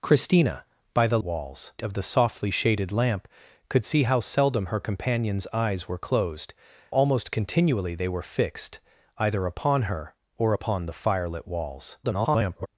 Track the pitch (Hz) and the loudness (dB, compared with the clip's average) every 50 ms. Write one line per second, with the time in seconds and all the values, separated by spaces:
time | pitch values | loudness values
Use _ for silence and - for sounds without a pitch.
0 | - - 151 131 - - 185 175 156 104 71 - - _ _ _ _ _ _ 120 | 4 4 4 4 6 4 4 4 4 4 0 -6 -12 _ _ _ _ _ _ 2
1 | 117 113 120 113 98 87 85 80 71 67 69 - - - _ - - 107 98 104 | 2 4 2 0 0 -2 -4 -4 -6 -8 -6 -8 -8 -8 _ -8 -8 -6 -4 -2
2 | 95 - - 131 120 113 - - - 101 - - - 117 110 101 98 90 101 110 | -2 2 2 2 2 2 0 -2 -4 -2 -2 0 2 2 2 2 -2 -2 0 0
3 | 123 123 107 92 _ - _ - - - - _ _ _ - 131 - - - 151 | 0 0 0 -2 _ -14 _ -20 -20 -20 -20 _ _ _ 0 2 2 2 2 2
4 | 131 113 131 123 - - - 139 139 139 123 110 95 85 110 104 - - 98 - | 2 2 2 0 0 0 2 2 2 2 2 0 -2 -2 -4 -4 -2 -4 -6 -2
5 | - 127 120 117 117 107 101 98 - - - 113 113 107 98 92 - - 92 87 | -2 -2 0 0 0 0 0 -2 -2 -2 -2 -2 0 0 -2 -4 -4 -6 -6 -8
6 | - - 131 117 101 87 78 76 - - - _ _ - - - _ _ - 131 | -2 0 0 2 2 0 -2 -6 -10 -10 -12 _ _ -20 -20 -20 _ _ 0 2
7 | 139 143 139 120 - - - 117 104 - - 170 175 165 127 101 90 90 85 87 | 2 4 2 0 0 -2 -2 -2 -2 2 2 2 4 4 2 2 0 -2 -2 -2
8 | 92 92 90 90 - - - - 117 78 _ - - - - - _ _ _ _ | -2 -2 -2 -4 -6 -4 0 0 0 0 _ -6 -8 -8 -8 -12 _ _ _ _
9 | _ _ _ - 110 107 101 98 92 90 - - - 143 139 139 117 90 95 78 | _ _ _ -2 -2 0 0 0 -2 -2 -4 -2 0 0 2 2 0 -2 -2 -6
10 | 78 - _ _ _ _ _ - 113 110 107 - - 113 104 92 87 82 - - | -6 -12 _ _ _ _ _ 0 2 2 2 0 0 -2 -2 0 -2 -4 -8 -2
11 | - 110 98 92 87 85 82 82 - 92 87 85 78 71 67 67 - - - _ | 0 0 0 2 0 -2 -4 -6 -6 -6 -6 -6 -6 -6 -6 -6 -8 -8 -8 _
12 | - 127 101 95 113 147 151 113 104 92 - - 98 - _ | -4 -2 0 0 0 2 2 2 2 0 -2 -6 -12 -12 _